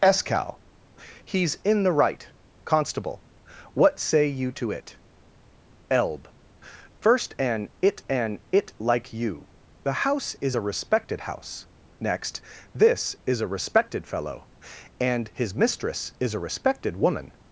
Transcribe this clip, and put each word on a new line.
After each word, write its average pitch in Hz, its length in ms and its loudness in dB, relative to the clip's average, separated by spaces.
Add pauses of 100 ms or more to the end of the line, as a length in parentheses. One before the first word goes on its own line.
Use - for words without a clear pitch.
Escal. 117 580 2 (640)
He's 180 320 0
in 208 260 2
the 185 80 4
right. 135 360 2 (380)
Constable, - 580 -2 (500)
what - 260 4
say 151 280 4
you 131 260 -2
to 117 180 -4
it? - 280 -10 (920)
Elb. 85 340 0 (760)
First, 233 380 2
an 113 340 -2 (120)
it 196 240 2
an 113 340 -2 (120)
it 202 240 2
like 117 340 0
you, 113 360 -4 (340)
the 135 240 -2
house 285 340 -2
is 131 160 -2
a 120 60 0
respected 104 600 -2
house; - 440 -10 (340)
next, 101 420 -4 (320)
this 117 420 2 (100)
is 123 140 0
a 104 80 -2
respected 92 580 -2
fellow; 76 440 -8 (500)
and 123 340 -2
his 104 200 -4
mistress 117 680 -4
is 117 140 -2
a 101 60 -4
respected 90 580 -4
woman. 104 340 0 (200)